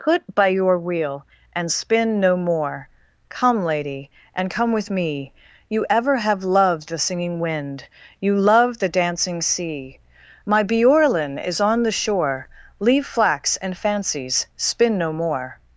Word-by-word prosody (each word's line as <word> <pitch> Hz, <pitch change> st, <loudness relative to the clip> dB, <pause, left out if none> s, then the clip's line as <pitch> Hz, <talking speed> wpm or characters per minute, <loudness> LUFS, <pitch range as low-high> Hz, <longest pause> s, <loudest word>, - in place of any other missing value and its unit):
Put 315 Hz, -, 0 dB
by 200 Hz, 0 st, +4 dB
your 185 Hz, -1 st, +2 dB
wheel 160 Hz, -5 st, -4 dB, 0.3 s
and 170 Hz, -1 st, -3 dB
spin 225 Hz, +4 st, +1 dB
no 185 Hz, -2 st, +4 dB
more, 170 Hz, -5 st, -3 dB, 0.4 s
Come, 245 Hz, -5 st, +1 dB
lady, 145 Hz, -4 st, -4 dB, 0.2 s
and 185 Hz, +1 st, -3 dB
come 235 Hz, +4 st, 0 dB
with 215 Hz, -2 st, -2 dB
me; 155 Hz, -8 st, -4 dB, 0.4 s
You 220 Hz, 0 st, -1 dB
ever 270 Hz, +5 st, +3 dB
have 210 Hz, -5 st, 0 dB
loved 185 Hz, -4 st, +2 dB
the 165 Hz, 0 st, -6 dB
singing 175 Hz, +1 st, -2 dB
wind, 145 Hz, -5 st, -5 dB, 0.3 s
You 200 Hz, +1 st, 0 dB
love 230 Hz, +4 st, +5 dB
the 190 Hz, -, 0 dB
dancing 175 Hz, -1 st, -1 dB
sea; 150 Hz, -, -3 dB, 0.5 s
My 210 Hz, +1 st, +4 dB
biorlin 230 Hz, -, +3 dB
is 180 Hz, +1 st, -3 dB
on 220 Hz, +3 st, +3 dB
the 230 Hz, -, +1 dB
shore, 160 Hz, -12 st, -1 dB, 0.3 s
Leave 255 Hz, +7 st, +2 dB
flax 180 Hz, -, +2 dB
and 190 Hz, -1 st, -7 dB
fancies, 175 Hz, -11 st, -1 dB
spin 230 Hz, -3 st, +1 dB
no 165 Hz, -2 st, -2 dB
more." 155 Hz, -6 st, -4 dB
185 Hz, 150 wpm, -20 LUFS, 160-215 Hz, 0.5 s, love